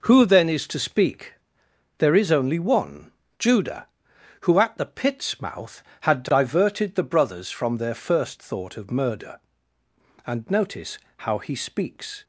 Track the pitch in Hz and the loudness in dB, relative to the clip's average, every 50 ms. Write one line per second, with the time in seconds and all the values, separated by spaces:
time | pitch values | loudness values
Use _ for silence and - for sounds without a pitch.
0 | - - 240 262 247 180 196 185 170 165 160 143 - - - 147 - - _ 226 | 6 6 6 6 8 8 6 6 6 4 0 -2 -4 -6 -6 -6 -6 -2 _ 2
1 | 190 131 - - - - - _ _ _ _ _ _ _ _ _ _ _ _ _ | 2 2 0 -8 -20 -20 -20 _ _ _ _ _ _ _ _ _ _ _ _ _
2 | 160 147 156 202 214 160 165 143 127 131 156 170 170 208 262 208 98 71 71 73 | 2 4 4 4 4 4 2 2 2 0 -2 -2 0 0 0 0 0 -4 -12 -18
3 | 76 - _ _ _ _ _ _ - 233 247 214 175 - - - - _ _ _ | -20 -20 _ _ _ _ _ _ 0 2 2 2 0 -2 -8 -12 -16 _ _ _
4 | _ _ _ _ - - - _ - - 170 185 220 220 - - 147 - _ - | _ _ _ _ -20 -20 -20 _ 0 2 4 4 4 2 0 -8 -8 -8 _ -2
5 | - 277 269 - - - - _ - 85 - - 113 117 - - _ _ - _ | -2 -2 -2 -2 -10 -10 -8 _ -10 -10 -10 -10 -12 -14 -16 -20 _ _ -20 _
6 | - 160 147 127 127 - 143 135 139 120 139 170 202 208 202 - 214 190 - - | 0 0 0 0 2 0 2 2 2 2 2 2 2 2 0 -2 -6 -2 -2 -4
7 | 185 - 170 160 143 110 92 90 95 - - - 135 117 120 113 117 117 113 - | -4 0 2 2 2 0 -2 -12 -12 -12 -8 -4 -2 -2 -2 -2 -4 -6 -6 -8
8 | - - 175 160 127 - - _ - - 113 98 92 90 - 113 101 101 120 135 | -2 0 0 0 0 -4 -10 _ -10 -8 -8 -8 -8 -10 -12 -14 -10 -4 -2 -2
9 | 139 123 110 90 - - - _ _ _ _ _ _ _ _ _ _ _ _ _ | -2 -2 -2 -6 -12 -18 -18 _ _ _ _ _ _ _ _ _ _ _ _ _
10 | _ _ _ _ _ - 120 117 113 - 185 214 101 - - - 80 - - - | _ _ _ _ _ -8 -8 -8 -4 -2 -2 -2 -2 -2 -6 -12 -12 -12 -14 -16
11 | _ _ _ _ - 113 107 101 - - 139 - - - _ - 180 - _ - | _ _ _ _ -4 -4 -4 -4 -4 -8 -8 -8 -8 -8 _ -6 -6 -6 _ -14
12 | - - - - - | -16 -16 -16 -16 -16